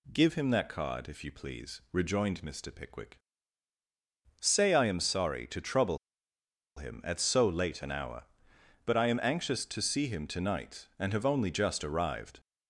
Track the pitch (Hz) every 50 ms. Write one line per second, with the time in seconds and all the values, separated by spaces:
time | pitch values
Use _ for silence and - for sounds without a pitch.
0 | _ - - 143 156 165 - 160 143 131 120 104 - - - - 76 67 62 62
1 | 64 - 73 - - 73 - - - 69 64 58 64 - - - _ _ - 92
2 | 87 80 98 101 104 101 92 - - 76 71 - - - - - 69 - - -
3 | 57 - - _ _ _ _ _ _ _ _ _ _ _ _ _ _ _ _ _
4 | _ _ _ _ _ - _ _ - - - - 202 202 175 147 127 107 92 87
5 | 80 - - 95 92 80 67 60 60 - - - - - - 131 127 92 80 71
6 | _ _ _ _ _ _ _ _ _ _ _ _ _ _ _ - - 60 58 57
7 | - - - - - - - 131 120 101 82 85 92 85 73 - 71 69 69 71
8 | 69 62 58 60 - _ _ _ _ - - - - - - _ _ - 117 113
9 | 117 120 117 120 - 120 151 170 - - 131 - - - - 113 98 - - 143
10 | 147 127 107 80 76 73 - 87 90 101 98 71 57 - - - - _ _ -
11 | 98 98 110 107 110 139 143 139 107 90 80 - 104 92 - - - 76 76 82
12 | 85 78 64 57 55 - - - _ _ _ _ _